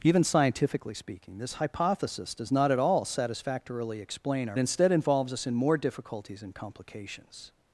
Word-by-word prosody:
Even 165 +3 +6
scientifically 140 - +1
speaking, 95 0 -13
this 125 +4 -7
hypothesis 165 - -2
does 115 +2 -10
not 140 +1 +4
at 130 - +3
all 190 +8 +3
satisfactorily 120 -2 -5
explain 130 +4 -4
our 100 - -7
instead 180 +8 +3
involves 140 -5 +2
us 130 +1 -5
in 120 - -2
more 145 +6 +3
difficulties 110 -7 -7
and 95 -1 -14
complications. 100 -1 -14
130 Hz, 155 wpm, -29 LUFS, 110-145 Hz, -, Even